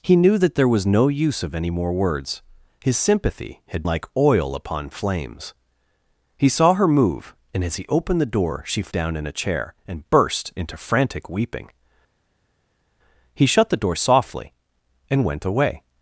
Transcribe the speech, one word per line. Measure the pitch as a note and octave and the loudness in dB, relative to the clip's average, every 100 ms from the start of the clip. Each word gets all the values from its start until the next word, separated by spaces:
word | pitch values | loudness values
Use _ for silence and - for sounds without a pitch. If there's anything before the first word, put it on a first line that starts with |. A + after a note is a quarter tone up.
He | - | 4
knew | F3+ F3+ G#3 | 6 6 4
that | F3+ | 2
there | - C3 | 2 2
was | A2 G2 | 4 4
no | G2+ C#3 | 4 4
use | C#3+ D#3 - | 2 -2 -2
of | E2 | -6
any | E2 E2+ | -4 -4
more | F2 F2 | -2 -2
words; | F2+ F#2+ D2 C#2 - - - _ _ | 0 0 -2 -6 -12 -14 -20 _ _
his | C3+ B2 | -2 0
sympathy | - G#3 - - - - _ | 0 0 0 -4 -14 -14 _
had | E2+ | -6
like | E2+ E2 - - | -2 -4 -4 0
oil | D3 A2 C#2 C#2 | 4 4 0 -6
upon | - D2+ C#2+ | -8 -8 -8
flames. | - G2+ F2+ C2 A1+ - _ _ _ _ _ _ _ _ _ | -6 -4 -4 -6 -12 -18 _ _ _ _ _ _ _ _ _
He | C#3 | 0
saw | - E3 | 4 2
her | F#3 F#3 | 4 2
move, | D3 G#2+ B1+ - _ _ | 4 2 0 -12 _ _
and | F#2 | -4
as | F2 - | -4 -6
he | - | -2
opened | D#3 - F3 | -4 0 -2
the | C3+ G#2 | 0 0
door, | E2+ C#2 - | -2 -4 -6
she | - F#2+ | -6 -4
down | F#2 E2 D#2+ | -4 -2 -4
in | D2+ | -6
a | - | -6
chair | - D#2 A1 _ - | -4 -4 -6 _ -12
and | E2+ - | -12 0
burst | D3+ G#2 - - - | 2 2 -4 -10 -10
into | E2 - | -10 -10
frantic | - A#2 C3+ - - | -2 0 0 -4 -8
weeping. | F2+ A#2 - - _ _ _ _ _ _ _ _ _ _ _ _ _ _ _ _ | -6 -6 -8 -14 _ _ _ _ _ _ _ _ _ _ _ _ _ _ _ _
He | - C3+ | 0 2
shut | - A3+ | 4 2
the | A#2 | 0
door | F#2+ E2+ | -2 -2
softly | - B2+ - C2 - _ _ _ _ _ _ | 2 2 2 -12 -14 _ _ _ _ _ _
and | C#3 | 0
went | G2+ D2+ F#2+ | 0 -2 -4
away. | A2 C#3+ - _ _ | -2 -2 -4 _ _